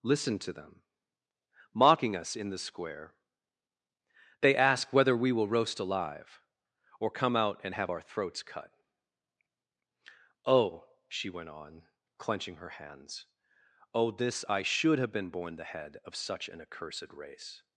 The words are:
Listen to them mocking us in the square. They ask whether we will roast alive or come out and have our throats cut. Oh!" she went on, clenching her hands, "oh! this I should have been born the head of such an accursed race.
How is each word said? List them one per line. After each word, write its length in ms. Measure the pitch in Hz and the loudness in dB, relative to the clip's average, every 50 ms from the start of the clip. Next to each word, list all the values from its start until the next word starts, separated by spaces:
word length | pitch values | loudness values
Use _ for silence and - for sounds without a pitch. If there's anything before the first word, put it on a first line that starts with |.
| - | 2
Listen 360 | 117 143 143 - 135 110 95 | 2 2 2 2 -2 -2 -2
to 140 | - 95 82 | -4 -8 -10
them 300 | - 73 73 - - _ _ _ _ _ _ _ _ _ _ _ _ _ _ _ - - _ _ | -10 -14 -18 -20 -20 _ _ _ _ _ _ _ _ _ _ _ _ _ _ _ -20 -20 _ _
mocking 420 | 110 127 147 160 - 139 113 98 | 8 10 10 10 8 4 -2 -2
us 200 | 87 - - - | -2 -6 -8 -8
in 140 | 110 104 101 | -6 -6 -6
the 80 | 95 | -6
square. 580 | 90 - - _ - 85 80 76 73 78 80 _ _ _ _ _ _ _ _ _ _ _ _ _ _ _ _ _ _ _ _ _ - - - _ _ | -6 -8 -10 _ -8 -8 -8 -8 -12 -14 -16 _ _ _ _ _ _ _ _ _ _ _ _ _ _ _ _ _ _ _ _ _ -20 -20 -20 _ _
They 140 | - 139 135 | 4 4 6
ask 360 | - 131 135 131 123 - - | 6 6 4 4 2 -2 4
whether 240 | - 135 135 135 127 | 4 6 6 6 6
we 160 | 113 123 127 | 4 4 2
will 160 | 127 113 107 | 2 2 2
roast 320 | 101 113 117 113 110 - - | 2 2 2 2 0 -2 -6
alive 600 | 98 92 95 95 85 76 73 76 73 - - - _ _ _ _ _ _ _ _ _ _ - - | -2 -2 0 -2 -2 -4 -8 -12 -16 -18 -20 -20 _ _ _ _ _ _ _ _ _ _ -8 -4
or 100 | 113 107 | -4 -4
come 260 | - - 135 127 120 | 0 0 0 2 4
out 260 | 113 110 104 98 - - | 2 2 2 0 -4 -8
and 100 | 95 90 | -8 -4
have 180 | 101 98 85 | -4 -4 -4
our 120 | 87 82 | -4 -6
throats 420 | - - - 110 98 87 - - - | -8 -8 -6 -4 -4 -4 -6 -10 -14
cut. 280 | - - 76 - - _ _ _ _ _ _ _ _ _ _ _ _ _ _ _ _ _ _ _ _ _ _ _ _ _ _ _ - - - _ _ _ _ _ | -12 -12 -14 -14 -14 _ _ _ _ _ _ _ _ _ _ _ _ _ _ _ _ _ _ _ _ _ _ _ _ _ _ _ -20 -20 -20 _ _ _ _ _
Oh!" 420 | 127 131 131 113 92 82 82 - _ _ _ _ _ | 6 6 6 6 4 -2 -8 -18 _ _ _ _ _
she 200 | - - - 101 | -10 -8 -8 -8
went 200 | 87 87 82 80 | -8 -8 -10 -10
on, 380 | 76 76 76 76 80 82 - _ _ _ _ _ _ | -12 -14 -16 -16 -18 -20 -20 _ _ _ _ _ _
clenching 380 | - - - 107 92 - 98 87 | -8 -4 -2 -2 -2 -4 -10 -12
her 140 | 80 90 87 | -12 -14 -14
hands, 580 | - - 76 73 73 67 69 - - - - _ _ _ _ _ _ _ _ _ _ _ - _ - | -14 -14 -16 -16 -16 -18 -16 -16 -16 -16 -16 _ _ _ _ _ _ _ _ _ _ _ -20 _ 0
"oh! 180 | 117 117 117 | 0 0 0
this 340 | 101 107 120 123 120 - - | 0 -2 -2 -2 -2 -4 -4
I 140 | - 101 98 | -2 -2 -2
should 380 | 95 - - - - 160 156 131 | 0 -2 -2 2 2 2 2 2
have 120 | 127 110 | 0 -2
been 180 | - 107 95 87 | -2 -6 -6 -4
born 260 | 80 90 87 85 85 | -6 -8 -8 -8 -8
the 80 | 80 82 | -10 -12
head 340 | - - 82 73 76 73 - _ | -10 -10 -10 -10 -12 -16 -18 _
of 100 | - - | -14 -12
such 340 | - - - 98 87 - - | -10 -8 -8 -8 -8 -8 -12
an 120 | 90 82 | -12 -14
accursed 500 | 80 _ - - 85 78 - - 80 73 | -16 _ -12 -12 -12 -10 -10 -12 -14 -14
race. 520 | 71 71 73 71 69 - - - - - _ _ _ | -14 -16 -14 -16 -16 -18 -18 -18 -18 -20 _ _ _